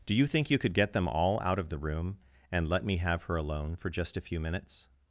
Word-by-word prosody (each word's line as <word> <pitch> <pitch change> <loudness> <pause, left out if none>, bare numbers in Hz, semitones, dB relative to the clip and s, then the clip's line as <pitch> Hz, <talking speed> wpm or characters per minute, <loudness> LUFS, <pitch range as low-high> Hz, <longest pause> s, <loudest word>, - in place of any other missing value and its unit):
Do 105 - +1
you 135 +4 +6
think 150 -1 +2
you 140 - +6
could 100 - 0
get 105 +2 +4
them 90 - +2
all 90 +7 +3
out 90 +1 +1
of 85 -5 -4
the 80 - -5
room 80 +6 -4 0.3
and 85 -3 +1
let 90 +3 +1
me 100 -2 +1
have 85 -1 0
her 85 - -2
alone 75 0 -3
for 90 +2 -5
just 85 0 -3
a - - -3
few 85 - -5
minutes?" 80 -3 -5
90 Hz, 270 wpm, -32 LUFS, 80-100 Hz, 0.3 s, you